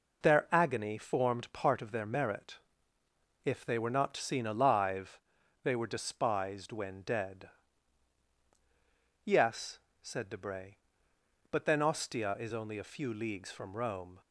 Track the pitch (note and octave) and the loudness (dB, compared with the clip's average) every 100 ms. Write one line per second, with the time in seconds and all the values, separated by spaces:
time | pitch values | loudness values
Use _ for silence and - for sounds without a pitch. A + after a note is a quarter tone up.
0 | _ _ D#3 D3+ - E3+ E3+ A#2 G#2 G#2+ | _ _ 6 6 6 4 4 0 -4 -6
1 | - C#3+ B2 A#2+ - - D3+ B2 A2+ A2+ | -2 2 2 2 -4 0 2 2 -2 -6
2 | G#2+ C3 B2 G2+ - - _ _ _ _ | -2 -2 0 -2 -8 -20 _ _ _ _
3 | _ _ _ _ C#3+ A#2+ - A#2 A#2 C3 | _ _ _ _ -4 -4 -2 -2 0 0
4 | C#3+ - - C3+ A2+ G#2+ C3+ G#2+ G2 F#2+ | 0 -2 -4 -2 -2 4 4 6 2 -2
5 | F#2 - _ _ _ _ D3 B2 A2+ A2+ | -8 -18 _ _ _ _ -2 -2 -2 -4
6 | - - B2 G2+ F#2+ G2 F#2 A2 G2 F#2+ | -6 -2 0 2 -2 -6 -10 -6 -6 -6
7 | F#2 A#2 F#2+ F#2+ - - _ _ _ _ | -4 -2 -2 -8 -20 -20 _ _ _ _
8 | _ _ _ _ _ _ _ _ _ _ | _ _ _ _ _ _ _ _ _ _
9 | _ _ - F#3 A#2 - - - _ _ | _ _ 4 6 6 2 -12 -14 _ _
10 | - C3+ G2 G2+ G#2 F#2+ F#2+ - _ _ | -10 -8 -6 -8 -6 -8 -10 -20 _ _
11 | _ _ _ _ _ D3+ - D3+ D3+ D#3 | _ _ _ _ _ -2 2 4 4 0
12 | - B2+ G#2 G2+ A2+ A2+ G#2+ G#2+ F#2+ - | -4 -2 -2 -2 -4 -6 -4 -8 -8 -6
13 | C3+ A2 A2+ G2 F#2+ - G#2 G2+ A#2+ F#2+ | -4 -2 -4 -4 -8 -10 -8 -4 -2 -4
14 | F2+ F2+ _ | -8 -16 _